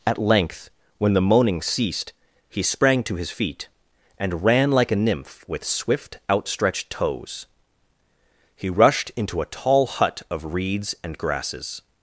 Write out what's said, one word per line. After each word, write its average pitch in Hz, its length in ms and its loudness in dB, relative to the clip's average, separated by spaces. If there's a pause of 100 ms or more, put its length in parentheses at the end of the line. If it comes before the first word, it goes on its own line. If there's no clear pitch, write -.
At 110 120 2
length, 104 520 2 (280)
when 104 160 4
the 95 80 6
moaning 104 400 4
ceased, - 520 -4 (360)
he 95 140 -4
sprang 131 400 2
to 104 120 -4
his 85 160 -6
feet - 400 -6 (500)
and 87 240 -2
ran 127 280 4
like 127 200 2
a 104 60 2
nymph 101 500 -2
with 78 180 -6
swift - 540 -4 (100)
outstretched - 640 -2
toes. - 560 -6 (1080)
He 98 120 -6
rushed 110 460 4
into 92 260 -4
a - 60 -4
tall 135 400 0
hut - 420 -2
of 80 240 -6
reeds 95 500 -4
and 80 140 -8
grasses. - 640 -6 (220)